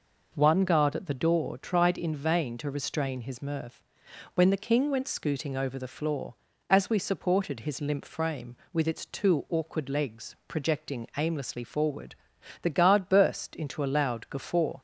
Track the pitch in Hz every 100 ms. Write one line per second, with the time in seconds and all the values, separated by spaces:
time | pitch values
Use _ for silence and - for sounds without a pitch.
0 | _ _ _ - 147 170 185 160 147 -
1 | - 131 165 170 143 - - 180 175 175
2 | 165 151 151 170 135 120 147 139 - -
3 | 135 131 123 123 143 143 120 _ _ _
4 | - - - - 185 196 - 233 285 269
5 | 269 - 147 139 139 135 135 127 127 -
6 | 151 147 123 - _ _ _ 196 - 214
7 | - 196 - 185 190 120 131 139 143 147
8 | - - 160 143 120 120 _ 165 156 156
9 | - - 202 151 - 165 156 165 135 139
10 | 135 113 - - _ 160 143 151 - 127
11 | 117 - 160 160 127 - 120 147 156 135
12 | 117 - _ _ - - 175 147 180 202
13 | 185 196 165 - - - 147 - 139 147
14 | 139 117 - - - 175 160 -